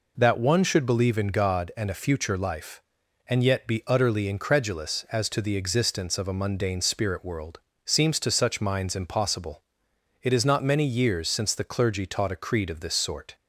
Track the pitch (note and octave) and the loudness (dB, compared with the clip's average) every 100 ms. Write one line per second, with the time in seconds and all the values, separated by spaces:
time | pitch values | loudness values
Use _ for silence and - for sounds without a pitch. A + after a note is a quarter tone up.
0 | _ - A#2+ G#2+ B2 F3 F#3 E3 B2+ A#2 | _ 4 4 6 4 4 4 2 2 4
1 | A#2+ A2 G2+ G#2 G2+ F#2 F2 - G#2 F#2+ | 4 2 0 2 2 0 -4 -6 -6 -2
2 | - C3+ - F#2+ F#2+ D#2+ - - _ _ | -2 0 0 -2 -2 -6 -10 -18 _ _
3 | _ _ - B2 B2 B2+ - A2 - B2+ | _ _ -2 2 4 2 0 -4 0 2
4 | B2 G#2 G2+ G2+ - D3 G#2+ E2 D2+ - | 4 2 -2 -4 0 0 2 -6 -6 -6
5 | - A2+ G#2 - G#2 G2 F#2 A2+ A2+ - | -4 -4 -2 -2 -2 -2 0 0 0 -4
6 | F2+ - F#2+ F#2+ G2 G2 F#2+ F2+ - - | -6 -4 -4 -2 -2 -2 -2 -2 -4 -2
7 | G#2+ E2+ F2+ E2 D#2+ - _ _ - - | -2 -2 -6 -8 -10 -14 _ _ -2 2
8 | D#3 D3+ B2 - A#2+ - G2+ G2 F#2+ G2 | 2 2 0 0 0 0 -2 -2 -2 -4
9 | F2+ A2 G2+ - F2 - _ _ _ _ | -2 -2 -2 -4 -8 -14 _ _ _ _
10 | _ _ B2+ B2 B2 C#3+ C3+ D3 D3 A#2 | _ _ 0 2 4 2 2 2 2 2
11 | B2 F2 E2 - G#2+ - - - A#2+ G2+ | 2 2 -2 -2 -2 -2 -4 2 2 0
12 | F#2+ - G2 F#2 - A#2 F2+ D#2+ D#2+ - | -4 -2 -2 -4 -2 -2 0 -6 -4 -2
13 | - D2 - - | -2 -6 -12 -20